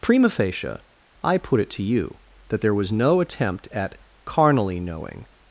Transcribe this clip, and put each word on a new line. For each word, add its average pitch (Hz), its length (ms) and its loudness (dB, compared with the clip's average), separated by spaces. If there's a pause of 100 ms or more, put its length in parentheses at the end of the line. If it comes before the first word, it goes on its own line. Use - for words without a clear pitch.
Prima 240 300 4
facie, 90 460 -4 (460)
I 175 140 2
put 139 220 0
it 101 120 -2
to - 120 -6
you 101 340 -2 (320)
that 110 120 -2
there 107 120 2
was 101 200 0
no 135 260 2
attempt 113 540 -2
at 98 260 -6 (280)
carnally 120 520 2
knowing. 82 480 -10 (240)